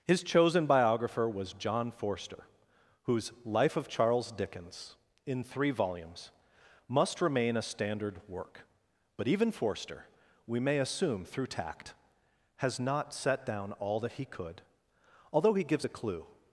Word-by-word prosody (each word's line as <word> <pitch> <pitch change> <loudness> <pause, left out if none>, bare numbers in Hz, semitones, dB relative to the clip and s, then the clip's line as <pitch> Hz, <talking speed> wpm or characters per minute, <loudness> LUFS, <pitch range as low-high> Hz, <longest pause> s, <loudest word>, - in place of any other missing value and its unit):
His 175 +1 +4
chosen 170 -1 +6
biographer 120 -4 +4
was 95 -3 -6
John 110 +4 -2
Forster, 105 -6 -6 0.6
whose 115 -4 0
Life 110 +9 +3
of 160 - -2
Charles 115 +1 +2
Dickens, 95 -4 -9 0.3
in 130 -3 -3
three 135 +3 0
volumes, 85 -8 -4 0.6
must 145 +10 +2
remain 125 -9 +3
a 110 - +1
standard 105 -2 -4
work; - - -12 0.5
but - - -4
even 225 +2 +4
Forster - - -4 0.4
we 120 +1 -1
may 140 +3 +2
assume 135 - 0
through 130 +9 -5
tact - - -8 0.6
has 130 -2 -1
not 145 +3 -1
set 135 -2 0
down 100 -5 -5
all 100 +2 -2
that 120 -1 -5
he 135 - -7
could, 85 -9 -11 0.7
although 160 +9 +6
he 195 -2 +2
gives 150 -5 0
a 130 - -1
clue. - - -6
120 Hz, 145 wpm, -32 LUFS, 105-145 Hz, 0.7 s, chosen